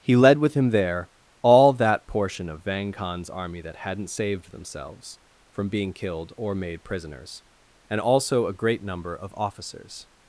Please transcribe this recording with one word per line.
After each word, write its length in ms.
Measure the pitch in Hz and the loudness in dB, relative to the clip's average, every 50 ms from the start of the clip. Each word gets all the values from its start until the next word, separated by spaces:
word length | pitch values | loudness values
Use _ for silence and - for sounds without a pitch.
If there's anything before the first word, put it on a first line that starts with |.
He 140 | _ - 123 | _ 4 6
led 240 | 123 127 135 143 147 | 8 10 8 8 8
with 160 | 151 147 - | 4 0 2
him 160 | 143 131 123 | 2 2 4
there 380 | 110 104 95 87 87 87 87 _ _ _ _ _ _ _ - | 4 2 2 2 -2 -4 -6 _ _ _ _ _ _ _ 6
all 300 | 120 123 127 135 143 135 | 8 8 10 10 8 6
that 340 | 117 120 110 107 - _ | 4 2 2 2 0 _
portion 420 | - - 107 101 95 - - 92 82 | -6 -4 -4 -2 -4 -4 -8 -10 -10
of 140 | 78 78 - | -10 -8 -6
Vang 280 | 101 95 98 101 101 | -4 -4 -4 -4 -6
Khan's 380 | 95 - 98 90 87 87 87 85 | -6 -6 -6 -6 -6 -8 -8 -10
army 320 | - 92 90 87 87 87 | -10 -10 -8 -8 -10 -12
that 160 | 80 80 80 | -12 -14 -14
hadn't 320 | - - 98 95 101 101 90 | -10 -8 -8 -8 -8 -8 -8
saved 420 | - - 110 101 101 92 - - | -6 -4 -2 -2 -2 -4 -8 -16
themselves 680 | - - 87 - - 76 67 73 - - - - - _ _ _ _ _ _ _ | -18 -16 -16 -14 -12 -12 -12 -12 -14 -16 -18 -20 -20 _ _ _ _ _ _ _
from 180 | _ - 101 98 | _ -6 -4 -2
being 240 | 104 104 101 95 90 | -2 -2 -2 -4 -6
killed 400 | - - 95 85 80 82 85 - | -8 -8 -6 -6 -6 -8 -10 -10
or 180 | - 117 104 98 | -8 -6 -4 -4
made 280 | 95 92 85 82 80 _ | -4 -6 -6 -8 -10 _
prisoners, 600 | - 101 92 82 78 71 64 73 - - - _ _ _ _ _ _ _ _ _ _ | -8 -8 -8 -8 -12 -16 -16 -16 -18 -18 -20 _ _ _ _ _ _ _ _ _ _
and 100 | 107 107 | -4 -2
also 460 | - 117 127 135 - - 135 120 113 | 2 2 2 2 2 0 0 0 0
a 60 | 90 101 | -2 -4
great 280 | - 113 113 117 - | -2 -2 -2 -2 -2
number 320 | 98 98 92 90 85 85 85 | -4 -8 -8 -8 -8 -8 -10
of 180 | - 101 98 - | -10 -12 -14 -6
officers. 720 | - 104 101 - - - - - - - - - - - _ _ _ _ | -6 -6 -6 -6 -10 -16 -16 -16 -16 -18 -18 -20 -20 -20 _ _ _ _